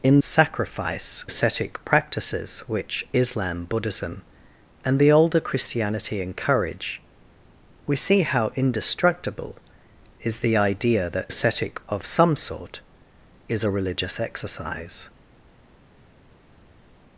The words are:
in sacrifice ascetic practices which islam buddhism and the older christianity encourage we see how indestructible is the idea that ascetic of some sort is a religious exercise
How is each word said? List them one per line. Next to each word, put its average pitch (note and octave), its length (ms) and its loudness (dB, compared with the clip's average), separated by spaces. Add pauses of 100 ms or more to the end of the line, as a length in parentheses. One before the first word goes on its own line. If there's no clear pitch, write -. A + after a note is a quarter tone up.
in C#3 200 8
sacrifice - 1040 0
ascetic - 600 -2
practices - 800 -2
which - 360 -6 (100)
islam F#2 520 0
buddhism G#2 600 -4 (600)
and C3+ 140 2
the C#3+ 120 6
older D#3+ 300 6
christianity A2 800 -4
encourage F#2 800 -4 (840)
we C#3+ 120 0
see G3+ 240 4
how B2+ 340 0
indestructible - 1040 -2 (640)
is A2+ 180 -2
the A2+ 160 2
idea G2+ 540 2
that F2+ 240 -4
ascetic - 600 -2
of G2+ 180 -4
some E3 300 4
sort - 460 -6 (680)
is A2 140 0
a G#2 80 2
religious F#2 480 -2
exercise F2 880 -4 (2000)